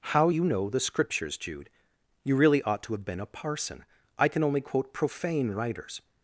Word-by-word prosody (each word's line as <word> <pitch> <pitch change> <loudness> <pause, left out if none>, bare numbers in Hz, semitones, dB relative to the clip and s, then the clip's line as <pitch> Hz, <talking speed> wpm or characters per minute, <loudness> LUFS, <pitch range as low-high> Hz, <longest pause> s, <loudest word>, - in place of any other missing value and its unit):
"How 155 +2 +4
you 170 0 +3
know 100 - +1
the 130 - 0
Scriptures, - - 0
Jude! 70 -1 -9 0.5
You 135 0 +2
really 145 0 +7
ought 105 -1 -1
to 115 - -6
have 100 -2 -6
been 90 +1 -6
a 105 - -6
parson. 150 +7 -6 0.3
I - - +6
can 160 - 0
only 140 -1 +2
quote 135 0 -3
profane 150 -5 -1
writers!" 115 +2 -5
135 Hz, 195 wpm, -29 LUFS, 105-150 Hz, 0.5 s, really